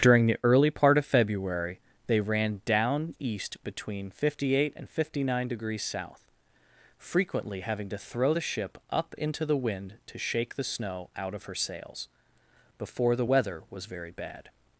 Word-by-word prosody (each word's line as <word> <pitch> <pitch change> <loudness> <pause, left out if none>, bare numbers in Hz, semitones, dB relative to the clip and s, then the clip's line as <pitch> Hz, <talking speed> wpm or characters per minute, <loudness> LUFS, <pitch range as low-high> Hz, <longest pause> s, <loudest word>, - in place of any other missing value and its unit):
During 120 -2 +9
the 115 - +4
early 130 +5 +7
part 145 -1 +7
of 150 - +4
February 95 -8 +1 0.3
they 115 -2 +4
ran 110 -1 0
down 125 +9 +2
east 110 -8 -4
between 100 -2 -7
fifty 145 +9 -1
eight 140 +2 +3
and - - -12
fifty 155 -3 -2
nine 125 -2 0
degrees 110 -3 -4
South, - - -5 0.8
frequently 175 - -1
having 105 +1 -4
to 100 - -6
throw 130 +7 +1
the 165 +2 +2
ship 105 - -4
up 165 0 -1
into 155 +1 -2
the 150 -1 +2
wind 100 -6 -4
to - - -12
shake 115 0 -2
the 135 - -3
snow 95 -7 -4
out 95 +1 -5
of 105 - -10
her - - -9
sails, - - -4 0.7
before 120 -1 +1
the 125 - +1
weather 115 -9 +2
was 95 -1 -9
very 85 -4 -9
bad. - - -11
115 Hz, 170 wpm, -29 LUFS, 100-140 Hz, 0.8 s, During